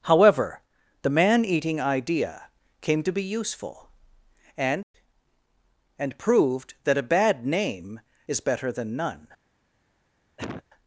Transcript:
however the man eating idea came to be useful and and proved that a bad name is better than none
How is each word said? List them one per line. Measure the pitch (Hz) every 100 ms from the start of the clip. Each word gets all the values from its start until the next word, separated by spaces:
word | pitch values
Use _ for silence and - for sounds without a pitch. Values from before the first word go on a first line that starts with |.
however | - 165 208 139 95 - _ _ _ _
the | 139
man | 147 190 233
eating | 214 165 160 156
idea | 135 135 127 165 95 78 - _ _ _
came | - 156
to | 170
be | 180
useful | 190 220 220 - 82 - - _ - _ _ _ _ -
and | 131 156 202 _ _ _ _ _ _ _ _ _ _ -
and | 143 -
proved | - 240 139 131 - -
that | - 139
a |
bad | 120 170 220 143
name | 123 170 190 95 90 110 _ _
is | - 143
better | - 120 131
than | 120 110
none | 127 165 78 - - _ _ _ _ _ _ _ _ _ - - - _ _